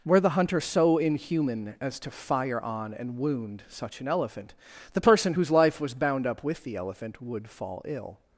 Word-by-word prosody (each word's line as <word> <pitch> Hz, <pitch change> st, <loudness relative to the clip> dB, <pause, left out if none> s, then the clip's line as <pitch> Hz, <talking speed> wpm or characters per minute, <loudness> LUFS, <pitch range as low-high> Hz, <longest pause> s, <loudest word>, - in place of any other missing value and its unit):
Were 185 Hz, +4 st, +7 dB
the 195 Hz, 0 st, +4 dB
hunter 180 Hz, -2 st, +2 dB
so 165 Hz, +1 st, +4 dB
inhuman 145 Hz, -8 st, -1 dB
as 135 Hz, 0 st, -5 dB
to -, -, -10 dB
fire 130 Hz, -2 st, -2 dB
on 110 Hz, -2 st, -6 dB
and 120 Hz, +2 st, -9 dB
wound 115 Hz, -8 st, -3 dB
such -, -, -11 dB
an -, -, -8 dB
elephant, -, -, -3 dB, 0.4 s
the 195 Hz, -, 0 dB
person 215 Hz, -5 st, +6 dB
whose 170 Hz, -2 st, 0 dB
life 160 Hz, -1 st, +6 dB
was 145 Hz, -4 st, -3 dB
bound 135 Hz, 0 st, 0 dB
up 120 Hz, -2 st, -3 dB
with 155 Hz, +2 st, -4 dB
the 120 Hz, -8 st, -8 dB
elephant 95 Hz, +6 st, -9 dB
would 110 Hz, -3 st, -9 dB
fall -, -, -10 dB
ill. -, -, -9 dB
135 Hz, 195 wpm, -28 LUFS, 115-160 Hz, 0.4 s, Were